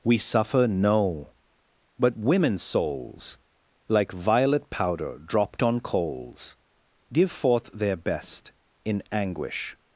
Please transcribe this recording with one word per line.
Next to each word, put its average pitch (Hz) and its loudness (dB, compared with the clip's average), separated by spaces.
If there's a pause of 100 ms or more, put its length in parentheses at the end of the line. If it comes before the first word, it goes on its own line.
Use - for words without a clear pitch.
We 117 4
suffer 120 2
no? 98 2 (680)
But 123 2
women's 123 2
souls, 71 -4 (500)
Like 107 2
violet 123 2
powder 80 -4
dropped 104 -2
on 120 2
coals, 71 -6 (560)
Give 175 2
forth 120 0
their 101 -2
best - -6 (320)
in 104 -2
anguish. 92 -6 (180)